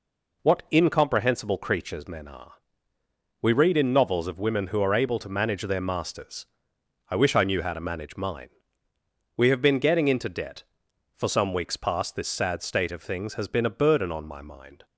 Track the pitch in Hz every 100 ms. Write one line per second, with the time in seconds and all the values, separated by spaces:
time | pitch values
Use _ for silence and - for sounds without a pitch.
0 | _ _ _ _ 143 175 - 156 170 -
1 | 143 110 117 123 107 95 - 95 - 80
2 | 76 82 73 67 - - _ _ _ _
3 | _ _ _ _ 113 117 170 156 131 135
4 | 131 90 85 85 107 110 92 104 98 107
5 | 131 113 101 98 110 98 98 95 92 90
6 | 80 - - - - _ _ _ _ _
7 | _ 95 139 120 95 95 87 82 85 82
8 | 76 - 95 73 62 _ _ _ _ _
9 | _ _ _ - 123 131 143 139 143 170
10 | 143 127 107 87 71 - _ _ _ _
11 | _ _ 107 117 101 92 85 - - 87
12 | - - 92 - 95 87 - 98 87 87
13 | - 92 107 - 101 120 113 110 147 151
14 | 87 80 78 73 73 71 69 71 _